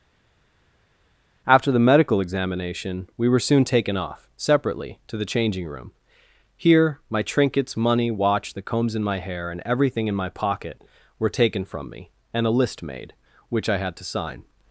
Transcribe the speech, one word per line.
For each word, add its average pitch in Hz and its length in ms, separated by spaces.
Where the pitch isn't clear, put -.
After 131 280
the 120 60
medical 123 420
examination 92 960
we 117 100
were 123 120
soon 139 260
taken 104 320
off, - 380
separately, 101 720
to - 80
the 104 100
changing 101 400
room. 71 240
Here 160 440
my 110 120
trinkets, 139 540
money, 120 360
watch, 101 420
the 101 80
combs 117 320
in 110 80
my 101 160
hair, 87 320
and 87 160
everything 123 400
in 104 80
my 95 140
pocket 101 520
were - 120
taken 110 340
from 71 260
me - 200
and 113 140
a 113 40
list 120 340
made, 64 280
which 113 200
I 101 100
had 92 180
to - 80
sign. 76 400